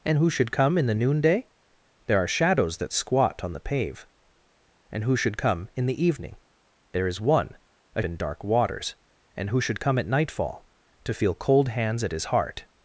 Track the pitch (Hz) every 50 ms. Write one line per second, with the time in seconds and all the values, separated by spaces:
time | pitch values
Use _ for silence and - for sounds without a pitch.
0 | _ - 156 147 160 170 - - 123 117 - - 135 143 175 180 139 120 107 107
1 | 120 131 147 156 147 160 175 240 - _ _ _ _ _ _ _ _ _ _ _
2 | _ - 110 98 90 90 - - 165 175 190 151 95 82 80 - 85 - - -
3 | - - 127 131 127 110 - - - 90 85 - _ - 143 139 104 73 65 -
4 | - _ _ _ _ _ _ _ _ _ _ _ _ _ _ _ _ _ - 107
5 | 107 123 131 123 - 120 107 - - 123 92 85 90 - _ 131 123 127 131 -
6 | 170 175 151 - - - - - _ _ _ _ _ _ _ _ _ _ - 92
7 | 92 92 87 92 107 127 160 135 80 - - - _ _ _ _ _ _ _ -
8 | 95 85 85 80 87 76 73 _ - 101 110 120 117 - - - - - - _
9 | _ _ _ _ _ _ _ - 98 104 120 131 117 - 110 - - - - 123
10 | 87 87 120 143 160 - - - 87 65 - - - _ _ _ _ _ _ _
11 | _ - 110 - 113 98 - _ - - 135 139 139 127 110 120 113 110 110 117
12 | 113 90 82 80 - - - 110 82 - - - - _ _ _